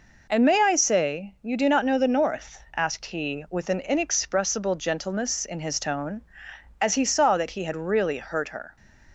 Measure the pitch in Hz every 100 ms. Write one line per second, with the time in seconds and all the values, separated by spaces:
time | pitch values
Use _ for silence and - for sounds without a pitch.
0 | _ - - 220 254 392 415 359 - 202
1 | 147 151 196 _ 220 247 277 285 262 262
2 | 254 254 294 127 - - - - 160 -
3 | - 170 147 143 151 180 175 185 - 285
4 | 339 - - 190 196 226 196 175 165 160
5 | 190 196 247 - - 170 156 147 156 143
6 | 147 214 - - - - - - 220 262
7 | 254 - 277 180 165 196 170 160 165 220
8 | 180 135 - 160 147 - - _ - -
9 | -